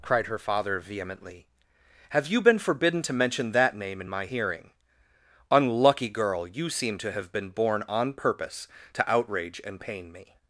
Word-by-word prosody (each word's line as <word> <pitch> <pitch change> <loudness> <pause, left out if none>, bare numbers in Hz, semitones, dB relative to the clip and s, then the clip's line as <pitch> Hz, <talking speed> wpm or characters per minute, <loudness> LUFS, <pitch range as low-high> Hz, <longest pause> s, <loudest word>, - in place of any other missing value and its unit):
cried - - +1
her - - -5
father 100 -2 -2
vehemently, 90 -2 -11 0.6
"have 150 0 +1
you 235 +7 +2
been 235 -2 +8
forbidden 170 -2 +1
to 150 - -2
mention 125 -2 0
that 125 0 +5
name 95 -2 -8
in 95 - -12
my 95 0 -5
hearing? 120 +4 -4 0.8
Unlucky 135 -1 +5
girl, 100 -5 -2
you 160 - -6
seem 115 -8 -2
to - - -5
have 90 -2 -7
been 100 -2 -5
born 110 +1 0
on 120 +6 -1
purpose - - -3 0.3
to - - 0
outrage 100 -7 -1
and 95 -2 -11
pain 90 -4 -10
me." 90 - -21
110 Hz, 170 wpm, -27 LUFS, 95-130 Hz, 0.8 s, been